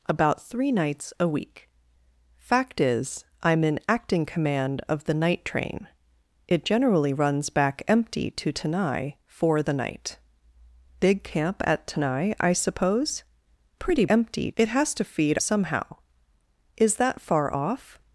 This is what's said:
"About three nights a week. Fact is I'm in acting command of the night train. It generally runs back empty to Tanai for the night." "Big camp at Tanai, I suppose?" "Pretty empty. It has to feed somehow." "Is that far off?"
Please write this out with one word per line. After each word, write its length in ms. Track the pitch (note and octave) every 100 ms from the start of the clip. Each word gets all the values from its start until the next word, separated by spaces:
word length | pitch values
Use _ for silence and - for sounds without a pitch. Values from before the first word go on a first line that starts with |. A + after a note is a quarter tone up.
| -
"About 340 | D#3 D3+ -
three 300 | - A#3 C#4+
nights 420 | A3+ D3+ C#3+ - -
a 80 | F3
week. 420 | D3+ - - _ _ _ _ _ _ _ _
Fact 420 | - B3 C4 -
is 420 | C#3 A#2 C3+ - - _
I'm 200 | E3+ D#3+
in 160 | D#3+ D3+ -
acting 380 | A#3 - F3+
command 560 | D3+ F3 D3+ C#3+ C3+ C3+ -
of 160 | D3+
the 80 | -
night 320 | D#3 E3+ F3
train. 420 | - - - - - _ _ _ _ _ -
It 180 | E3+
generally 480 | - A3 C4+ F3+ C#3+
runs 360 | C#3 D3 C#3+ C#3+
back 340 | - C#3 - -
empty 420 | A3+ A3+ - B2+
to 200 | - D#3
Tanai 680 | C#3+ D#3 F3 F3 B2+ C#3 - _
for 340 | - E3 D#3
the 140 | D3+
night." 420 | C#3+ - - - - _ _ _ _ - - _ -
"Big 240 | F#3 G3
camp 380 | - E3+ D#3+ - -
at 180 | D#3
Tanai, 480 | - - C#3 C3 G3 -
I 140 | F3
suppose?" 720 | F3+ - - F#3 G#3+ D4+ - _ _ _ _ _ _
"Pretty 280 | - D#4 F3+
empty. 420 | A3 A3+ - - -
It 140 | A3+
has 240 | B3 D4
to 100 | -
feed 340 | G3+ - D3+ D3+
somehow." 560 | - G#3 F3 - - - _ _ _ _ _ _ _ -
"Is 200 | A3 -
that 220 | B3+ -
far 320 | - D#3+ C#3+
off?" 460 | C#3 D3+ C4 - - _